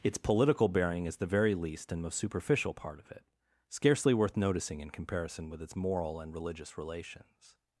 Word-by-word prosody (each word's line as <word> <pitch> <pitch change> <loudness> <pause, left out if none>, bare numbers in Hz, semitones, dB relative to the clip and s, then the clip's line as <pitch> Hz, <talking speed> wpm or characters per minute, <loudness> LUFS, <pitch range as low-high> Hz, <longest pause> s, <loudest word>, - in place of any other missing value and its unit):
Its - - +1
political 115 +2 +5
bearing 90 -2 +1
is 80 - -6
the 100 - -2
very 105 +3 +4
least 80 -3 -6
and 85 -1 -4
most 85 -1 -4
superficial - - 0
part - - -11
of - - -25
it, - - -16 0.5
scarcely 145 -2 +5
worth 105 -3 +2
noticing 95 -7 0
in 75 +1 -11
comparison 80 +2 -6
with 80 0 -12
its 80 - -12
moral 90 -4 -2
and 80 0 -11
religious 80 -2 -9
relations. 85 -4 -12
85 Hz, 185 wpm, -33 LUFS, 80-100 Hz, 0.5 s, political